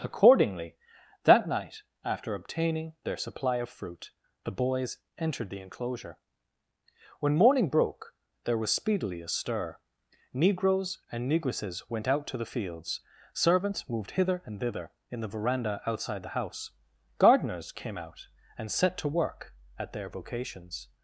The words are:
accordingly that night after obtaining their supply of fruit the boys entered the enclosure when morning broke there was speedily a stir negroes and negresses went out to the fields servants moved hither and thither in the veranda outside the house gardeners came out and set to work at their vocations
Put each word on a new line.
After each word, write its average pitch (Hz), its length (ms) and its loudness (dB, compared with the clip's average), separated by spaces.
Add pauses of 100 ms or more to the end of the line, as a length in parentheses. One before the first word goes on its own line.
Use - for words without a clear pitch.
accordingly 110 720 6 (500)
that 196 220 8
night 107 360 -4 (200)
after 110 300 -2
obtaining 160 600 -2 (100)
their 92 140 -2
supply 123 400 -2
of 120 120 -2
fruit - 400 -10 (340)
the 117 80 -4
boys 127 460 -2 (220)
entered 139 320 -4
the 98 100 -8
enclosure 113 560 -8 (1000)
when 147 160 2
morning 220 340 6
broke 123 460 0 (300)
there 120 120 2
was 110 140 -2
speedily 110 500 -2
a 85 60 -10
stir 95 500 -4 (560)
negroes 190 640 2 (140)
and 120 200 -2
negresses 123 560 -2
went 110 200 -2
out 143 200 0
to - 100 -6
the 117 100 -4
fields 87 540 -6 (300)
servants 180 560 2
moved 113 240 -4
hither 180 360 0
and 104 160 -8
thither 101 300 -4 (200)
in 117 80 -6
the 110 80 -4
veranda 110 580 -2
outside 113 360 -4
the 90 80 -10
house - 400 -6 (480)
gardeners 175 560 4
came 104 240 -8
out 82 300 -12 (300)
and 110 140 -6
set 185 280 2
to 147 80 -4
work - 460 -4 (240)
at 104 140 -6
their 101 160 -6
vocations 92 800 -8 (160)